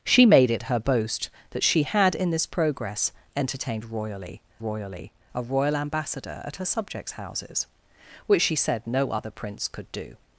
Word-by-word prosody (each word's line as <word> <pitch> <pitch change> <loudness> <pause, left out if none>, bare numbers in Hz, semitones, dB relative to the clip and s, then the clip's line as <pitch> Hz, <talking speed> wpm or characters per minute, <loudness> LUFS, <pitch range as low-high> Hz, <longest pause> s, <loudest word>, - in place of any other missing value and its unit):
She 250 0 +9
made 130 - +9
it 115 - -1
her 120 -2 0
boast 115 -2 0 0.2
that - - -4
she 160 - +5
had 190 +3 +3
in 185 -2 0
this 165 0 +1
progress 140 - -1 0.2
entertained 120 -5 -3
royally 105 -4 -7 0.2
royally 105 -4 -7 0.2
a 125 - -3
royal 135 +4 +1
ambassador 145 -1 -4
at 145 - -9
her 185 - -6
subjects' 215 +2 -3
houses; - - -4 0.6
which 410 - +5
she 160 - +3
said 115 -5 +1
no 130 +3 0
other 110 0 -4
prince 105 -1 -6
could - - -13
do. - - -9
135 Hz, 170 wpm, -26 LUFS, 110-155 Hz, 0.6 s, She